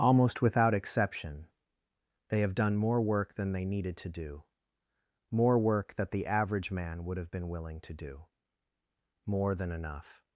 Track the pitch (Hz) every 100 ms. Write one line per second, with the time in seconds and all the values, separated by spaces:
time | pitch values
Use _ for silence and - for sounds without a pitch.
0 | 117 131 127 - 120 117 113 101 - -
1 | 101 - 80 73 80 _ _ _ _ _
2 | _ _ _ 107 101 98 107 104 110 120
3 | 107 104 101 - 98 95 92 101 92 85
4 | 90 82 76 73 - _ _ _ _ _
5 | _ _ _ 113 120 123 110 107 - -
6 | 95 101 87 107 101 101 - 95 85 85
7 | 85 92 82 92 87 85 80 80 - 76
8 | 73 69 78 _ _ _ _ _ _ _
9 | _ _ - 98 98 92 90 82 80 73
10 | - - _